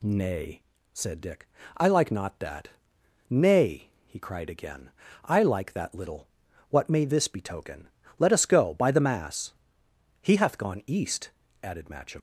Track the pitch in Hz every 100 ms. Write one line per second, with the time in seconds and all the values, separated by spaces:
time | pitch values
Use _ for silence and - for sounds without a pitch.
0 | 107 101 92 87 73 - _ _ _ -
1 | 98 78 90 76 - _ - - 185 185
2 | 156 107 98 _ 82 73 - _ _ _
3 | _ _ _ 127 185 196 113 73 - _
4 | _ - - 90 82 82 80 67 62 _
5 | - - - 185 202 98 101 92 82 87
6 | 85 76 - _ _ _ _ 147 - 156
7 | 143 147 - 98 - 85 - 69 - _
8 | - _ 170 208 - 175 92 - 123 147
9 | 143 110 76 - - _ _ _ _ _
10 | _ _ - 196 202 - 101 101 - 190
11 | 151 - - _ _ _ 98 85 73 73
12 | - -